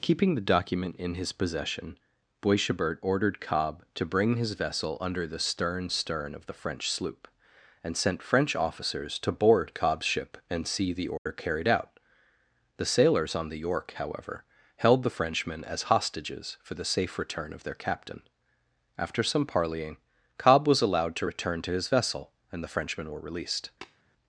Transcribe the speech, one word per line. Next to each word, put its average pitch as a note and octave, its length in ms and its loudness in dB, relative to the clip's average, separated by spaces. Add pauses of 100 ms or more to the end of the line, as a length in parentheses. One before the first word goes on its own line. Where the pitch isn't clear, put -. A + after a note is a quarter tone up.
Keeping F3 320 4
the B2 80 0
document F2+ 560 2
in F2+ 160 -4
his F2 180 -4
possession, D#2+ 640 -4 (460)
Boishebert F#2+ 600 2
ordered G2 360 0
Cobb D#2 440 -2 (100)
to - 100 -4
bring G#2 340 2
his A2+ 160 -2
vessel D#2 460 -4
under F2+ 280 -4
the D#2+ 100 -8
stern F2 540 -2
stern D2 420 -4
of D2+ 140 -14
the D#2+ 80 -10
French - 340 -6
sloop, - 380 -6 (560)
and E2 120 -6
sent F#2 280 0
French C#3+ 320 2
officers D#2 640 -4
to - 120 0
board G#2 440 4
Cobb's D#2 320 0
ship - 320 -4 (100)
and E2+ 160 -2
see F#2 260 0
the F2 160 -4
order - 240 -6
carried E2 360 -2
out. - 320 2 (760)
The - 80 -2
sailors A#2+ 500 4
on D#2+ 140 -2
the D#2 100 -8
York, E2+ 380 -4
however, - 460 -8 (340)
held B2 260 6
the A#2+ 80 0
Frenchmen D#2+ 540 -4
as E2 200 -6
hostages - 760 0
for - 120 -10
the E2+ 100 -6
safe - 340 -2
return D#2 340 -6
of E2 120 -14
their D2 100 -6
captain. - 480 -6 (760)
After F#2 240 -2
some D3 220 2
parleying D#2+ 540 -2 (400)
Cobb C#3+ 280 8
was C#3+ 140 6
allowed E2+ 360 2
to G2 100 -2
return E2+ 380 -4
to F2+ 100 -4
his F#2 160 0
vessel, A2+ 420 0 (220)
and E2+ 100 -6
the E2 60 -6
Frenchmen D#2 420 -4
were D2 100 -8
released. D#2 500 -6 (580)